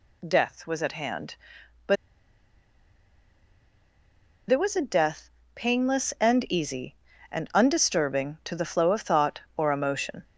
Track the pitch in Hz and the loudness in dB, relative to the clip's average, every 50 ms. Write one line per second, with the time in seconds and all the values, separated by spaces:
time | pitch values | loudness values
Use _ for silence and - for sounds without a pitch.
0 | _ _ _ _ - 160 185 165 120 - - - - 165 165 156 160 139 - 156 | _ _ _ _ -4 2 2 2 2 2 -4 -16 -6 -6 -4 -2 -4 -6 -4 -6
1 | 147 123 98 76 - - - _ - - - - - - _ _ _ - 202 - | -6 -6 -6 -6 -8 -10 -14 _ -20 -20 -20 -20 -20 -20 _ _ _ 0 0 0
2 | _ _ _ _ _ _ _ _ _ _ _ _ _ _ _ _ _ _ _ _ | _ _ _ _ _ _ _ _ _ _ _ _ _ _ _ _ _ _ _ _
3 | _ _ _ _ _ _ _ _ _ _ _ _ _ _ _ _ _ _ _ _ | _ _ _ _ _ _ _ _ _ _ _ _ _ _ _ _ _ _ _ _
4 | _ _ _ _ _ _ _ _ _ - 254 269 359 415 - 381 294 - - 175 | _ _ _ _ _ _ _ _ _ 2 2 2 2 0 0 -2 -4 2 2 2
5 | 156 156 156 - - _ _ _ _ _ _ - - 240 247 247 254 254 269 269 | 2 2 0 -6 -18 _ _ _ _ _ _ -4 -2 0 0 2 2 0 0 0
6 | - - - _ 214 226 247 254 - - 180 175 151 - 131 127 127 143 _ _ | -2 -4 -2 _ 2 4 4 2 0 0 -2 -2 -2 -4 -6 -10 -10 -12 _ _
7 | _ _ _ - - - - - - - - 185 233 277 311 320 - - - 175 | _ _ _ -20 -20 -10 -8 -8 -8 0 2 4 4 4 4 2 0 0 2 0
8 | 151 139 139 139 135 143 151 - _ - 175 165 170 - - 175 165 175 202 220 | 0 0 0 -2 -4 -4 -10 -12 _ -10 -6 -4 -6 -2 0 2 2 2 2 0
9 | - - 175 151 147 147 - - - _ _ - 156 147 143 143 143 139 139 139 | 0 2 2 2 2 2 -2 -8 -20 _ _ -2 0 0 0 0 -2 -2 -2 -4
10 | - - - - - _ _ | -6 -8 -10 -14 -18 _ _